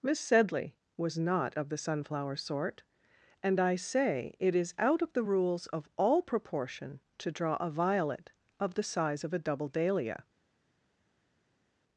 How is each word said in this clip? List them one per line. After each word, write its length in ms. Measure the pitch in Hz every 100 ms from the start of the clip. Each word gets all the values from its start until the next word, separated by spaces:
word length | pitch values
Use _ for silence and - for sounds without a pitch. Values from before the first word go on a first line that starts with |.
Miss 160 | 254 302
Sedley 540 | - 226 214 151 151 _ _ -
was 220 | 165 160
not 360 | 165 185 131
of 140 | 151 147
the 80 | 151
sunflower 580 | - 151 143 147 139 143
sort; 440 | - 143 175 - _ _ _ _ _ _
and 160 | 190 190
I 160 | 180
say 580 | 180 - 262 269 135 - -
it 160 | 190
is 180 | 180 175 -
out 240 | 233 330
of 100 | 330
the 100 | -
rules 440 | 208 196 180 175 -
of 220 | 160 - -
all 240 | 202 320
proportion 800 | - 233 - 151 127 - 135 139 _ -
to 140 | 175
draw 260 | 151 165 151
a 120 | 170
violet 600 | 151 175 196 151 127 - _ _ _
of 140 | 202 196
the 80 |
size 420 | 208 - 156 147 160
of 80 |
a 60 | 170
double 280 | 156 139 147
dahlia. 560 | 160 170 196 113 - - _ _ _ _ _ _ _ _ _ _ _ _ _ _ _ _